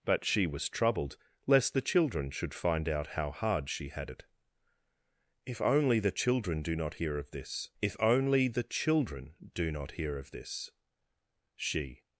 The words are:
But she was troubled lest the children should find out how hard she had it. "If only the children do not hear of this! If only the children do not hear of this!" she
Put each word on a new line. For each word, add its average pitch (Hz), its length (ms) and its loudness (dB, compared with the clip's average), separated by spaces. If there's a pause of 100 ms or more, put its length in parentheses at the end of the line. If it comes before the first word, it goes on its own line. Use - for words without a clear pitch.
But 98 220 2
she 98 220 2
was 71 220 -4
troubled 98 480 0 (300)
lest 135 260 4
the 135 80 2
children 101 480 0
should 76 240 -4
find 80 340 0
out 76 200 -2
how 76 240 -2
hard 87 360 -2
she - 220 -6
had 71 220 -8
it. - 160 -14 (1200)
"If 123 140 -6
only 127 380 4
the 98 120 2
children 95 520 0
do 82 120 0
not 80 200 -2
hear 76 260 -2
of 71 120 -6
this! - 400 -8 (100)
If - 200 -2
only 131 480 4
the 120 160 -2
children 78 920 -2
do 82 160 0
not 73 220 -4
hear 76 260 -2
of 69 140 -10
this!" - 380 -10 (840)
she 67 480 -4 (180)